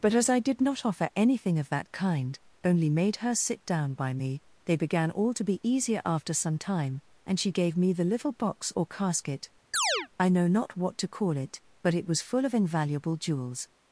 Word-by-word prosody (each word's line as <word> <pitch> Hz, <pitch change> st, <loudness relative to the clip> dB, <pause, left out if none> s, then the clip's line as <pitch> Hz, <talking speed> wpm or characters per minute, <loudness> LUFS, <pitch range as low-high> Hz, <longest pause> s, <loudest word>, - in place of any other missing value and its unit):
But 215 Hz, +1 st, +4 dB
as 240 Hz, +1 st, +6 dB
I 250 Hz, -1 st, +6 dB
did 270 Hz, +3 st, 0 dB
not 270 Hz, 0 st, +1 dB
offer 175 Hz, -8 st, -1 dB
anything 210 Hz, -6 st, +3 dB
of 140 Hz, -2 st, -5 dB
that 145 Hz, 0 st, -3 dB
kind, 145 Hz, -8 st, -2 dB, 0.2 s
only 175 Hz, -3 st, +4 dB
made 180 Hz, +7 st, +2 dB
her 240 Hz, +2 st, -1 dB
sit 235 Hz, +1 st, +1 dB
down 150 Hz, -7 st, -1 dB
by 130 Hz, -1 st, -3 dB
me, 135 Hz, +2 st, -4 dB, 0.2 s
they 170 Hz, -, +3 dB
began 165 Hz, +1 st, +1 dB
all 205 Hz, +7 st, +1 dB
to 225 Hz, -, -2 dB
be 195 Hz, -3 st, 0 dB
easier 240 Hz, -3 st, +1 dB
after 165 Hz, 0 st, -1 dB
some 155 Hz, 0 st, +1 dB
time, 150 Hz, -6 st, -3 dB, 0.2 s
and 190 Hz, 0 st, 0 dB
she 190 Hz, +2 st, +1 dB
gave 175 Hz, -2 st, +1 dB
me 180 Hz, +1 st, +4 dB
the 175 Hz, -1 st, 0 dB
little 245 Hz, +9 st, 0 dB
box 225 Hz, -4 st, -3 dB
or 175 Hz, -, +1 dB
casket, 165 Hz, -7 st, -3 dB, 0.7 s
I 185 Hz, -, +5 dB
know 180 Hz, -1 st, +4 dB
not 205 Hz, +4 st, +1 dB
what 180 Hz, +1 st, -3 dB
to 190 Hz, -, -1 dB
call 170 Hz, -6 st, -1 dB
it, 135 Hz, 0 st, -8 dB, 0.2 s
but 175 Hz, -2 st, +3 dB
it 175 Hz, +3 st, -2 dB
was 165 Hz, -2 st, +2 dB
full 255 Hz, +2 st, -1 dB
of 275 Hz, -, 0 dB
invaluable 165 Hz, -, 0 dB
jewels. 130 Hz, -7 st, -4 dB
180 Hz, 210 wpm, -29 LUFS, 155-215 Hz, 0.7 s, as